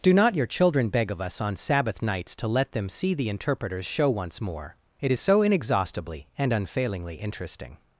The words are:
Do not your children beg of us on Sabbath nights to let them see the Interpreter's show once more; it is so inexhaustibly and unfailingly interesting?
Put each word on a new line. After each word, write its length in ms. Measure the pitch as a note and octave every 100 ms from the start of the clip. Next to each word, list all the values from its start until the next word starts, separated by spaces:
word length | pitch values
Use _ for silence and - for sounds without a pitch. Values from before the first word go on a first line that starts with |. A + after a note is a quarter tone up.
Do 120 | F#3
not 180 | F#3+ A3+
your 140 | F#3 A#2+
children 420 | - F3+ C#3+ A#2
beg 220 | A#2 G2+
of 100 | F2
us 180 | G2+ -
on 160 | G#2
Sabbath 460 | G2 - C#3+ A#2+ -
nights 340 | A2+ F#2+ - -
to 100 | A2
let 240 | A#2+ C3+
them 180 | A2+ G2
see 240 | - F#3
the 160 | D#3+ A2+
Interpreter's 560 | G2+ - C#3 G2 F#2
show 240 | F#2 - D3
once 320 | G#2 F2 -
more; 380 | G2 D#2 D2 - _ _
it 100 | C3+
is 100 | B2+
so 240 | - G#3
inexhaustibly 880 | G#3 G3 A#2 G#2+ F#2 - D#2+ D#2 - -
and 140 | C3+
unfailingly 640 | A2+ F#2+ - B2 F#2+ E2+ E2
interesting? 640 | G#2 - F2 - B1 D#2 _